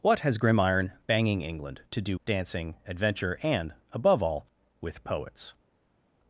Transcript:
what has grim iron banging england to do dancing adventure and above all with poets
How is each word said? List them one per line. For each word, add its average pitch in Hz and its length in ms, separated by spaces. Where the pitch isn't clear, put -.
what 214 200
has 131 180
grim 113 220
iron 92 320
banging 110 340
england 73 480
to - 100
do 95 260
dancing 87 500
adventure 95 560
and 104 300
above 123 320
all 78 240
with - 240
poets - 500